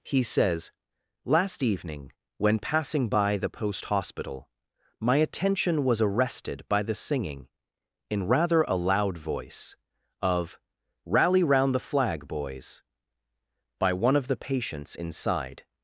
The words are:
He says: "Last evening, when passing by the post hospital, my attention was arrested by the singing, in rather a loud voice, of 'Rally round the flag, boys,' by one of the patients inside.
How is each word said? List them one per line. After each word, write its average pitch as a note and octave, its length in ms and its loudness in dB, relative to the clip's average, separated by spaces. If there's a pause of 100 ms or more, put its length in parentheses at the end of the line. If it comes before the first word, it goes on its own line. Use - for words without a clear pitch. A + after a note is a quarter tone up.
He C3+ 200 0
says: F#2 480 0 (540)
"Last F3 360 0
evening, E2 500 -2 (260)
when G#2 200 4
passing D3 500 0
by G#2 300 2
the G2 120 -2
post - 360 -4
hospital, D2+ 640 -4 (500)
my B2 180 2
attention E3 680 0
was A#2+ 180 2
arrested G2+ 680 -2
by G#2 140 0
the G#2+ 140 -2
singing, D#2+ 520 -2 (640)
in G2+ 180 0
rather D#3+ 360 4
a - 120 0
loud F#2+ 420 0
voice, D2 580 -6 (460)
of F2+ 380 0 (460)
'Rally E3 380 4
round C3+ 320 4
the B2+ 120 -2
flag, F#2 400 0
boys,' C#2 540 -6 (960)
by F#2 160 2
one A2+ 220 2
of C3+ 120 0
the C3 100 0
patients G2+ 580 -4
inside. D#2+ 720 -4 (180)